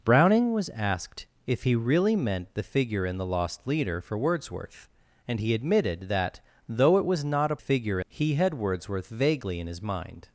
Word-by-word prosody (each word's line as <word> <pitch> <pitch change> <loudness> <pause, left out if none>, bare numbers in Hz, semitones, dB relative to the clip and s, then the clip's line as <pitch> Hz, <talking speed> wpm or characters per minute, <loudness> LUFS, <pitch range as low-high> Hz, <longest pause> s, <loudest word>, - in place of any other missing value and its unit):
Browning 190 - +7
was 215 -4 -1
asked 100 -5 -4 0.2
if 125 -2 -1
he 125 -2 +3
really 165 - +3
meant 95 - -3
the 105 - -3
figure 110 -8 -1
in 90 0 -4
The 95 - -4
Lost 90 +2 -3
Leader 135 - -1
for 105 +3 -6
Wordsworth, 155 +5 -3 0.4
and 120 -2 -2
he 110 +2 +1
admitted 115 - 0
that, 95 -3 -1 0.3
though 135 +11 +5
it 195 - +1
was 180 -4 0
not 145 +1 +1
a 150 - -4
figure, 110 -9 -1
he 150 -1 -1
had 185 +2 +2
Wordsworth 95 - -4
vaguely 115 - -1
in 85 - -7
his 85 +1 -9
mind. 100 -5 -7
115 Hz, 185 wpm, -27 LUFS, 95-150 Hz, 0.4 s, Browning